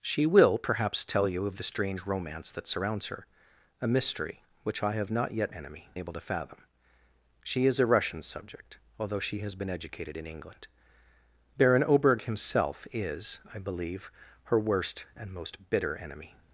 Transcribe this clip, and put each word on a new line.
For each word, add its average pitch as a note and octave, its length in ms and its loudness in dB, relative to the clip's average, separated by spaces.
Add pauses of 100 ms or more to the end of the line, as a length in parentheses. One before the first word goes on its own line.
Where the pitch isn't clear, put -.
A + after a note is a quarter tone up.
"She - 240 0
will D#3 320 10
perhaps - 480 -2
tell G2+ 240 2
you F2+ 160 -2
of F#2+ 120 -4
the F#2+ 60 -8
strange F#2+ 440 -4
romance E2 440 -4
that - 160 -10
surrounds G#2 400 -2
her - 200 -10 (520)
a A#2+ 80 -2
mystery A2+ 560 -2 (200)
which - 180 -4
I G#2+ 120 0
have G#2+ 180 -4
not A#2 200 -2
yet G#2+ 240 -4
enemy D2+ 460 -14
able F2 180 -8
to E2 60 -8
fathom. E2 400 -6 (840)
She C3 220 0
is B2+ 140 4
a B2 60 6
Russian G#2+ 360 2
subject, - 560 -14 (220)
although G#2 200 -2
she G#2 200 -4
has G2+ 160 -6
been F#2+ 140 -6
educated E2 480 -8
in D#2+ 80 -10
England. D#2 420 -14 (880)
Baron B2+ 260 6
Oberg C#3 400 4
himself G2+ 680 -2
is, F#2+ 480 -6 (140)
I - 60 -10
believe, F2+ 520 -8 (340)
her A2 140 2
worst G#2 560 -2
and G2 160 -12
most F2+ 380 -12
bitter F2 260 0
enemy." D2+ 400 -14 (180)